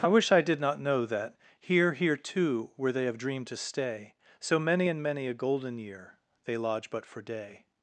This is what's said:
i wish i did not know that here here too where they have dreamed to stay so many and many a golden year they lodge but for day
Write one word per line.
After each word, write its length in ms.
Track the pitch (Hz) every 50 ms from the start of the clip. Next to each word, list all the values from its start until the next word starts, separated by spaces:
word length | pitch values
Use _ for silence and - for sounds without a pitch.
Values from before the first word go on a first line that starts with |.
| 226
i 40 |
wish 240 | 170 202 226 202 -
i 100 | 196 175
did 180 | 151 170 160 143
not 200 | 147 139 147 143
know 260 | 139 143 139 131 120
that 300 | 113 117 104 107 - - _ _ - _ _
here 340 | - - 180 175 175 175 151
here 240 | 127 175 165 147
too 540 | 139 - - - 190 175 151 127 113 113 - _
where 160 | - 131 131
they 140 | 123 131 127
have 140 | 123 117 113
dreamed 260 | 120 135 135 131 123
to 100 | - 127
stay 580 | - - - - 143 135 127 113 104 104 - _ _ _ - - _
so 180 | - - 165
many 320 | 160 160 160 175 180 180
and 160 | 180 165 156 147
many 240 | 147 147 143 135
a 60 | 127 123
golden 440 | 120 127 131 139 139 131 127 120
year 420 | 117 110 104 98 95 92 87 - _ _ _ _ _ _
they 120 | - 117
lodge 320 | 113 113 113 110 113 110 -
but 160 | - 113 -
for 160 | - - 120
day 440 | 104 117 113 107 104 104 101 - _ _ _ _